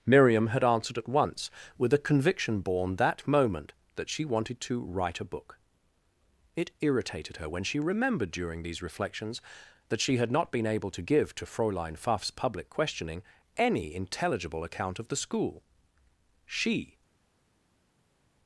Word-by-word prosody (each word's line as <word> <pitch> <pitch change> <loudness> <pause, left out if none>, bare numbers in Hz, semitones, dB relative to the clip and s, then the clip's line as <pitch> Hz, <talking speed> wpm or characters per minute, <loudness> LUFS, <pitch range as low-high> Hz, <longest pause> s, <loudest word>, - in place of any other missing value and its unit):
Miriam 115 -3 +9
had 130 +3 +1
answered 120 +1 +3
at 120 - -5
once 145 +4 +1 0.3
with 125 +2 +2
a 145 - +8
conviction 145 - +3
born 90 0 -1
that - - +2
moment 125 - +3 0.2
that - - -6
she 155 - -1
wanted 115 -2 -2
to 120 -1 -2
"write 90 -1 -3
a - - -6
book." - - -12 1.0
It 170 +1 -2
irritated 145 -3 -1
her - - -8
when 90 +4 -5
she 145 +10 0
remembered 190 - +1
during 85 -1 -5
these 85 +1 -7
reflections 110 +6 -5 0.5
that - - 0
she 135 - +4
had 120 -1 +1
not 170 - +2
been 120 -4 0
able 110 -2 -1
to 90 - -8
give - - +3
to - - -7
Fräulein 90 -8 -2
Pfaff's - - -1
public - - -4
questioning 80 +2 -2 0.4
any 75 - +2
intelligible 90 - -2
account 95 +2 -5
of 115 0 -10
the 140 - -2
school. 220 +10 -2 0.9
She - - -1
110 Hz, 155 wpm, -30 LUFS, 90-135 Hz, 1.0 s, Miriam